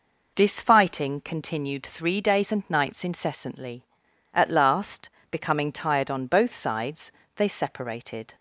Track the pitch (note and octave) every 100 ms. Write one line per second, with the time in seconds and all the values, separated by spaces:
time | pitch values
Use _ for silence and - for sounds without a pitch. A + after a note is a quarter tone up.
0 | _ _ _ - G3+ - - A3 F#3 -
1 | C#3 D3 - E3 - D#3 C#3 C#3 - -
2 | E3 G3 G#3 G3+ G3+ G#3+ - D#3 C#3 -
3 | F3+ E3+ E3 - C3 C#3 B2+ A#2+ _ _
4 | _ _ _ - - D#3+ C3+ D#3+ G3+ -
5 | - _ _ D#3+ - D3+ D3 - D#3 C#3+
6 | C#3 C3+ B2+ F#3 A#3+ - C#3 A2 A#2+ D#3
7 | - _ _ - G#3 - C#3 - A#2+ A#2
8 | - A2+ A2+ -